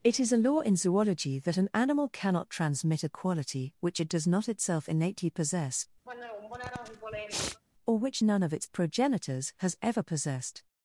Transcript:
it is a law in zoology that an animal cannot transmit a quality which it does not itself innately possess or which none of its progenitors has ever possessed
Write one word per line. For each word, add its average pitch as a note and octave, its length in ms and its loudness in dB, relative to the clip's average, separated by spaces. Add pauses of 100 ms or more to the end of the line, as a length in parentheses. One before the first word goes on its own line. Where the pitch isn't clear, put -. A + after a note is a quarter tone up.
it A#3 160 4
is B3 140 4
a A#3+ 40 6
law C4+ 240 4
in G3+ 160 4
zoology F3+ 600 2
that D#3 200 -2
an F#3+ 180 2
animal C#4 340 2
cannot F#3 400 0
transmit D#3 540 0
a D#3 60 -2
quality D3 720 -4
which F3 200 -2
it F3+ 80 0
does D#3+ 180 0
not F3+ 220 2
itself F3+ 400 -2
innately E3 420 0
possess D3+ 600 -2 (2000)
or A3+ 140 2
which C4 240 0
none G#3 220 6
of D#3 100 0
its - 120 -4
progenitors E3+ 920 0
has F3+ 240 0
ever A3+ 200 0
possessed C#3+ 640 -4 (200)